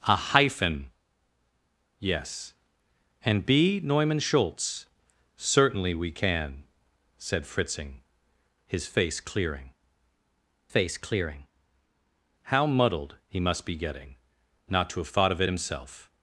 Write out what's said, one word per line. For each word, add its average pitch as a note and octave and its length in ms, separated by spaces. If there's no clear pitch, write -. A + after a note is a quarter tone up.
"A G#2 120
hyphen?" F2+ 720
"Yes, - 560
and G#2 220
be F3 340
Neumann D3+ 400
Schultz?" - 680
"Certainly G#2+ 560
we E2+ 180
can," D#2 520
said E2+ 260
Fritzing, C#2+ 560
his F2 220
face F2 320
clearing D2 560
face F#2 300
clearing; D2+ 520
how C#3 240
muddled A2+ 500
he F#2 140
must F2 240
be F2+ 100
getting C#2+ 400
not F#2 220
to F2+ 100
have - 80
thought F#2+ 240
of F2 80
it F#2 80
himself! E2 640